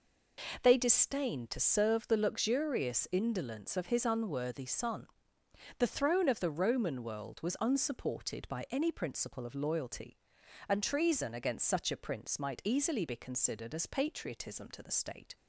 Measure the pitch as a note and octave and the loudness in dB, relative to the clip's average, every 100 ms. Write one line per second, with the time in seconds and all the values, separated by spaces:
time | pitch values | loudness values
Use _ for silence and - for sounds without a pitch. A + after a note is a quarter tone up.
0 | _ _ _ - - - B3 B3+ B3 - | _ _ _ -12 -10 4 8 8 6 4
1 | - C#4 C4+ C#3 A#2 - - - G#3+ A3+ | 4 0 0 -2 -4 -2 2 4 4 2
2 | - A3 G#3 G#3+ G#3+ B3+ D#4 B3 B2+ A#2+ | 4 4 4 2 0 2 2 0 0 -2
3 | - F3+ A#3 G#3 B2+ A2 G2 F#3+ F3 A#3+ | 0 0 2 0 -2 -6 -4 -4 0 0
4 | A#3+ A3+ A3 C#3 B2 B2 B2+ - A#3+ E3+ | 2 0 0 -2 -2 -4 -6 -4 -4 -4
5 | - _ _ _ _ - - - B3 - | -10 _ _ _ _ -20 -20 0 0 2
6 | C#4+ F4+ E4+ A#3 E3+ D3 F#3+ C4 G3 B2+ | 2 4 4 2 0 2 2 4 2 0
7 | A2+ G#2+ G#2 A2 E3 - A3+ C4+ - - | -4 -6 -8 -4 -4 0 2 2 0 -2
8 | D3 A#2+ - - - B2+ - C4+ E4 - | -2 -2 -6 -8 -6 -6 -4 0 0 0
9 | D3 - - - A#2+ C#3 D3 D#3+ B2+ - | -4 -2 -6 -6 -6 -2 0 0 -2 -8
10 | - - _ _ - - - G3+ - C#4+ | -12 -16 _ _ -20 -20 0 2 2 2
11 | E4+ D#4+ B2 A#2+ B2 A2 - F3 - C3 | 4 2 0 0 -2 0 0 0 0 -4
12 | - A#2 - - C#3 C3 - C4 C#4+ C#4 | -4 -4 -4 -4 -4 -2 0 0 2 -2
13 | E3 A#2+ - B2+ - A2 A2+ D#3 - - | -2 -4 -6 -2 0 -2 -6 -6 -4 -2
14 | D4+ - - A#2 A3 - - - - - | -2 -4 -8 -8 -10 -10 -12 -14 -6 -4
15 | - - - - | -4 -10 -16 -20